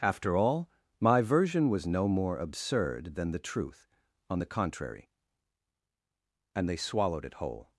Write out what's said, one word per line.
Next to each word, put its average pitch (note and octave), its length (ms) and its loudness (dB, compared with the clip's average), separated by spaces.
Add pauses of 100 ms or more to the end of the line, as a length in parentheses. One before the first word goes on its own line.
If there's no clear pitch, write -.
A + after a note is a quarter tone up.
After F#2+ 340 2
all, C3+ 320 2 (320)
my A#2+ 220 6
version D#3 480 2
was F#2+ 160 0
no F#2 220 2
more F#2 320 0
absurd D#2+ 720 -4
than E2+ 160 -4
the E2 100 -4
truth. - 460 -6 (460)
On F#2 80 0
the - 80 -2
contrary. D2 640 -6 (1500)
And F2+ 140 0
they F2 80 -2
swallowed F2 480 -2
it - 100 -12
whole! A#1 320 -8 (120)